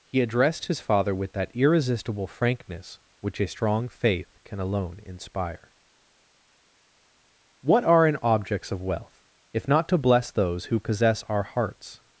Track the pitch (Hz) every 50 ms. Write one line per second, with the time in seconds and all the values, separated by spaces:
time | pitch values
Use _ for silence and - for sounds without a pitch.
0 | _ _ - 131 123 117 107 120 131 156 165 - - - 165 - - - 107 101
1 | 95 101 95 92 95 92 - 98 95 - - 120 131 147 170 165 139 123 123 113
2 | - - 107 101 98 92 - - 120 120 127 - - - 87 95 92 - - _
3 | _ _ _ _ - 101 - - 101 92 - - 113 107 104 110 123 120 - _
4 | - 113 95 87 85 _ _ _ _ - 104 98 92 95 101 101 95 87 87 98
5 | - - 90 90 - - - 95 90 85 85 - - _ _ _ _ _ _ _
6 | _ _ _ _ _ _ _ _ _ _ _ _ _ _ _ _ _ _ _ _
7 | _ _ _ _ _ _ _ _ _ _ _ _ - 135 185 247 247 160 170 165
8 | 160 156 151 - - 117 113 107 101 - 107 95 - - 101 90 92 92 87 -
9 | - - _ _ _ _ _ _ _ _ - 117 - - 139 156 170 - 185 160
10 | 127 127 120 123 120 - _ 110 98 90 87 90 - - 113 110 - - 107 101
11 | 117 113 110 - - - 107 101 101 - - 123 113 - - _ - - - -
12 | _ _ _ _